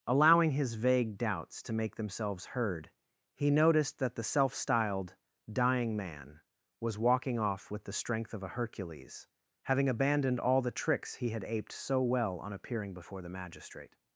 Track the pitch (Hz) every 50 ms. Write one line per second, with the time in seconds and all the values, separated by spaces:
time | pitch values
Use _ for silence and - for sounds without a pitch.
0 | _ - 127 139 151 160 170 170 165 156 135 143 143 120 117 107 110 127 127 127
1 | 120 110 104 95 120 110 98 85 - _ - - - - 113 110 110 107 - -
2 | 107 104 - - 113 104 101 90 - - - 127 120 104 90 82 78 - _ _
3 | _ _ _ _ _ _ _ _ 143 147 143 151 156 165 156 156 147 - - _
4 | 131 123 _ - 110 - - 147 135 131 - - - - 127 117 110 104 98 95
5 | 95 92 - _ _ _ _ _ _ - 107 123 123 127 127 123 120 113 110 104
6 | 98 87 78 71 67 71 76 80 _ _ _ _ _ _ _ _ 117 117 101 104
7 | 113 120 127 127 - 135 120 117 110 104 98 95 - - 104 107 _ - - -
8 | - - 117 110 113 - - 101 95 92 - 123 120 113 - - 95 85 80 71
9 | 65 62 - - - _ _ _ _ _ _ _ _ - 135 131 139 135 120 110
10 | 135 139 147 147 135 131 127 120 - 123 131 131 123 123 - - - - 143 -
11 | - - - - 127 113 107 113 - 104 113 110 107 - - - - - 139 131
12 | 131 120 123 127 117 98 92 85 - 101 104 92 - - 120 110 104 98 90 87
13 | 87 - 98 95 87 85 92 95 90 87 82 78 - - - 76 71 - _ _
14 | _ _ _